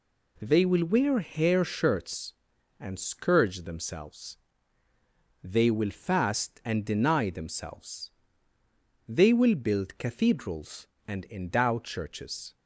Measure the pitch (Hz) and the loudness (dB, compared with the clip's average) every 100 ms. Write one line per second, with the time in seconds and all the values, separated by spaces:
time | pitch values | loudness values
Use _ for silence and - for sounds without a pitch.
0 | _ _ _ _ 113 160 185 180 170 226 | _ _ _ _ 2 4 4 2 2 2
1 | 277 254 160 156 165 185 175 - 156 95 | 2 0 -2 0 2 2 0 0 0 0
2 | - - - _ _ _ _ _ 113 95 | -4 -10 -10 _ _ _ _ _ -10 -6
3 | - - - 175 107 92 85 82 - 80 | -8 -6 2 4 4 -2 -10 -8 -8 -8
4 | 76 - - - _ _ _ _ _ _ | -12 -16 -18 -18 _ _ _ _ _ _
5 | _ _ _ _ 92 107 117 110 104 - | _ _ _ _ -2 4 4 4 -2 -4
6 | - 185 110 107 - - 117 110 104 104 | -2 0 2 -2 -6 -8 -4 -4 0 0
7 | 117 160 104 87 80 - 80 - - - | 2 2 0 -4 -8 -8 -10 -12 -14 -14
8 | - _ _ _ _ _ _ _ _ _ | -14 _ _ _ _ _ _ _ _ _
9 | - 117 214 240 247 175 113 101 95 - | -6 6 6 8 4 4 2 0 -2 -6
10 | 123 - 233 156 - 80 - - - _ | -8 0 2 2 -4 -8 -10 -16 -18 _
11 | - 98 90 104 90 120 123 117 - - | -8 -8 -8 -8 -2 0 2 -2 -6 -8
12 | 76 - - - - _ | -8 -10 -12 -12 -12 _